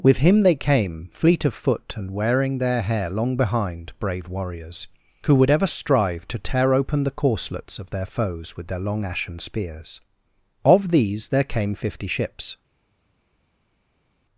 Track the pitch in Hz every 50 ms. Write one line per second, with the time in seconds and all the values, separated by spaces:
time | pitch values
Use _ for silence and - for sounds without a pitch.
0 | - 135 131 - 131 170 202 214 202 185 160 135 - 147 143 123 104 87 82 80
1 | 85 - - - - 165 180 175 - 139 - - - 143 117 - _ - - -
2 | 98 92 95 101 107 117 123 131 135 135 135 127 127 123 123 120 98 101 117 107
3 | 95 85 92 110 117 127 127 120 127 95 110 117 104 92 87 85 82 85 - _
4 | - 98 90 92 82 90 90 95 92 90 87 85 80 80 82 - - - - _
5 | _ _ _ _ - - 143 131 131 127 147 156 190 - - - - - 143 117
6 | 101 92 87 82 - - - 107 - - - 127 131 135 131 135 135 - 147 143
7 | 139 139 - - - 135 113 - - - - - - - - - 95 - - 95
8 | 95 - - - 113 95 87 82 82 - - - 90 90 92 90 95 104 104 107
9 | 104 92 85 - - - 85 85 - - - 113 98 85 78 78 80 - - -
10 | _ _ _ _ _ _ _ _ _ _ _ _ _ 131 170 202 196 175 170 151
11 | 113 98 101 107 - - - 135 139 - - 117 104 101 104 - - 104 - -
12 | - 95 - - 113 - _ - - - - _ _ _ _ _ _ _ _ _
13 | _ _ _ _ _ _ _ _ _ _ _ _ _ _ _ _ _ _ _ _
14 | _ _ _ _ _ _ _